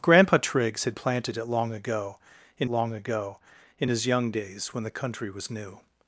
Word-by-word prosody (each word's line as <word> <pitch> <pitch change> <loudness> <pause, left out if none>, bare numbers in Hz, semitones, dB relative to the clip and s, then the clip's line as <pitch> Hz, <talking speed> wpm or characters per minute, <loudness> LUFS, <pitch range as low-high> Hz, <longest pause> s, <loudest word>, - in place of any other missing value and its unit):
Grandpa 170 0 +9
Triggs 115 -7 +1
had 125 -4 -2
planted 125 -3 -2
it 115 - -3
long 115 -1 -1
ago 105 -2 -5 0.4
in - - 0
long 115 -1 0
ago 105 -3 -5 0.4
in - - 0
his 120 0 +1
young 125 -2 +2
days 100 -3 -5
when 120 -3 -5
the 110 - -7
country 115 -4 -5
was 100 +4 -8
new. 105 -4 -10
115 Hz, 190 wpm, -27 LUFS, 105-125 Hz, 0.4 s, Grandpa